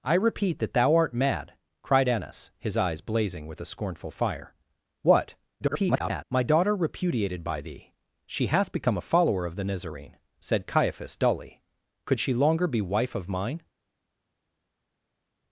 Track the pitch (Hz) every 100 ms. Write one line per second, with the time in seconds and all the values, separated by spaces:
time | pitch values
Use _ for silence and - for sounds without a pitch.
0 | 123 175 220 - 196 156 110 131 127 165
1 | 165 117 135 85 69 _ _ _ - 135
2 | 127 113 85 - - _ 110 107 92 82
3 | - 110 104 87 78 80 85 - 101 87
4 | 80 - 113 76 - _ _ _ _ _
5 | 151 143 - - _ _ 139 - 190 -
6 | 90 82 - 127 123 156 196 208 165 -
7 | 180 127 98 90 82 78 76 71 - _
8 | _ _ _ - 117 170 196 147 - 98
9 | - 175 160 95 87 90 98 95 82 73
10 | 73 - _ _ - 107 - 156 110 -
11 | 76 - 123 85 73 - _ _ _ _
12 | - 127 - 120 147 160 175 120 92 101
13 | 127 104 90 92 104 160 _ _ _ _
14 | _ _ _ _ _ _ _ _ _ _
15 | _ _ _ _ _